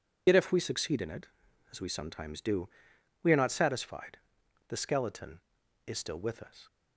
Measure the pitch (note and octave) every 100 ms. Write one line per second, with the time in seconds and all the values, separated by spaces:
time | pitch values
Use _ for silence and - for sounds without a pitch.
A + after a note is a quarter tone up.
0 | _ _ - F#3 - F3+ - - - C3+
1 | D#2+ G2 - _ _ _ _ - F#2 -
2 | D#2 - D#2 D2+ - G2 F2+ - - _
3 | _ _ E3+ D3+ B2+ - D#3+ B2+ - -
4 | - - _ _ _ _ _ A#2 - C#3+
5 | A#2 - - F2 _ _ _ _ - A2+
6 | - E2 A2 A2 - - - _ _